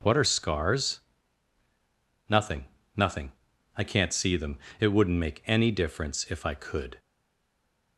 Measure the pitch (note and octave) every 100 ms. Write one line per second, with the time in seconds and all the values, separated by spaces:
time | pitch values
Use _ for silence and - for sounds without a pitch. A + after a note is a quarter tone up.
0 | G2+ C#3 C3+ - - D2+ E2 C3+ - -
1 | _ _ _ _ _ _ _ _ _ _
2 | _ _ _ G#2+ - C#2+ C2+ _ _ -
3 | G2 - C#2 _ _ _ _ - G#2 G#2
4 | E2+ - F#2+ F2 D2 C#2+ - - G#2+ G2+
5 | F#2+ F2 D#2+ - - A2 A2+ F#2+ E2 -
6 | D2+ - - E2+ E2 D2 - D#2+ C#2 -
7 | _ _ _ _ _ _ _ _ _